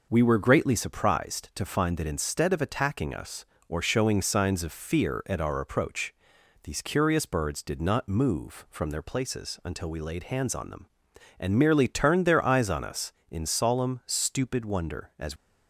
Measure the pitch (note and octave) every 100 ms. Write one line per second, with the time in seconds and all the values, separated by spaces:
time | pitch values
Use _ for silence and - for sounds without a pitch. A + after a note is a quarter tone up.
0 | _ A#2 A#2+ A2+ G#2+ D3 - A2+ - -
1 | G#2+ D#2+ - - - - - - F2 E2
2 | D#2 C#2+ - - E3+ F3+ C#3 - C#3 -
3 | D2 - - - - _ _ E2+ - A2+
4 | A2 G2+ - G#2+ G2 F#2+ E2 - - D#3+
5 | F2 A#1+ - F#2 D2+ C#2 C#2 - E2+ -
6 | - _ _ _ _ _ - D2+ - C#3+
7 | D#3 D#3 - E2+ D2+ D2 - C#2 E2+ A2+
8 | - G2 C#3 D#2 B1 - - - D#2 D2+
9 | - B2+ C3+ - - - F2 - E2+ D#2+
10 | D#2 F2 - C3 C3 C#2 G1+ G1+ G2 _
11 | _ - - - F#2 G#2+ D3+ D3+ B2 -
12 | C#3+ F3+ F3 E3 - C3 G#2 D2 G#1+ -
13 | - _ _ E2 D#2+ - A#2 B2 B2+ B2+
14 | - - - - B2+ B2+ A2 G2 E2 D2+
15 | - - D2 - _ _